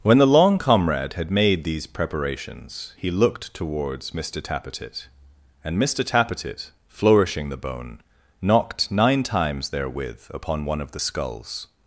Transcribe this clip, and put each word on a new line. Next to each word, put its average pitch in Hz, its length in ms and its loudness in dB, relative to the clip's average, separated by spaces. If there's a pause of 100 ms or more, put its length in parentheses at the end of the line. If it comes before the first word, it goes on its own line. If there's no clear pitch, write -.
When 110 140 8
the 139 80 8
long 170 320 6
comrade 82 560 2
had 85 160 -4
made 98 340 4
these 78 220 -2
preparations, - 1120 -6
he 90 140 -4
looked 95 420 0
towards 73 640 -6
Mister - 260 -8
Tappertit; - 680 -10 (540)
and 80 140 -4
Mister 127 260 -2
Tappertit, - 680 -2 (180)
flourishing 98 600 2
the 67 140 -8
bone, 62 380 -10 (400)
knocked - 480 2
nine 123 320 2
times 78 480 -2
therewith 67 600 -6
upon 76 340 -4
one 73 160 -2
of 71 120 -8
the - 80 -10
skulls. - 680 -8 (200)